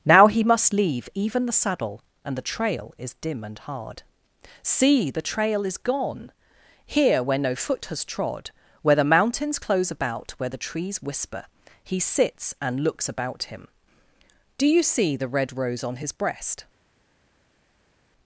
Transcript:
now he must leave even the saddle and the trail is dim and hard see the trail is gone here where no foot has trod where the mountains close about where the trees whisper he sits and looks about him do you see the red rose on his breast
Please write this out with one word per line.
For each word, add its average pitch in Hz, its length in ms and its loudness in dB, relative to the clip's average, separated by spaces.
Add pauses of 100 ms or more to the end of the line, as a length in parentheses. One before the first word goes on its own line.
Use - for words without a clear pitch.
now 185 220 10
he 220 160 2
must 233 300 2
leave 175 400 0
even 220 320 -2
the 240 60 -4
saddle 113 500 -2 (240)
and 139 100 -4
the 123 120 -6
trail 165 500 -4
is 123 180 -10
dim 147 280 -6
and 107 140 -10
hard 123 460 -10 (600)
see 254 480 4
the 160 100 -4
trail 214 440 -2
is 190 120 -4
gone - 540 -4 (540)
here 214 380 4
where 135 140 2
no 135 180 0
foot - 300 -4
has - 180 -8
trod - 480 -6 (300)
where 147 140 6
the 143 80 4
mountains 220 560 2
close 185 340 0
about 123 460 -6
where 127 120 -2
the 127 80 -8
trees 180 440 -6
whisper 135 420 -8 (400)
he 185 160 -2
sits - 600 0
and 131 180 -2
looks - 280 -2
about 123 360 -6
him 95 220 -14 (920)
do 277 80 2
you 320 160 6
see 165 340 0
the 127 120 -4
red 127 280 -2
rose 123 280 -2
on 127 140 -6
his 147 140 -8
breast - 520 -6 (1600)